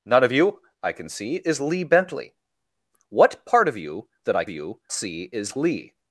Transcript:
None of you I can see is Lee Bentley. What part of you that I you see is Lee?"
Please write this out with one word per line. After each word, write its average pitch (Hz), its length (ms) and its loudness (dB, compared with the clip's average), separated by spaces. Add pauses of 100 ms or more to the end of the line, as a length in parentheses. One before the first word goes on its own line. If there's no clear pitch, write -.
None 123 180 6
of 120 80 2
you 165 280 2 (220)
I 90 120 -2
can 80 160 -12
see 117 260 -6 (100)
is 156 160 0
Lee 170 220 -2
Bentley. 165 500 0 (760)
What 139 360 2
part 233 220 4
of 123 100 -4
you 80 300 -10 (180)
that 107 100 0
I 85 140 0
you 80 300 -10 (120)
see 90 400 -8
is 104 240 -8
Lee?" 139 380 -4 (160)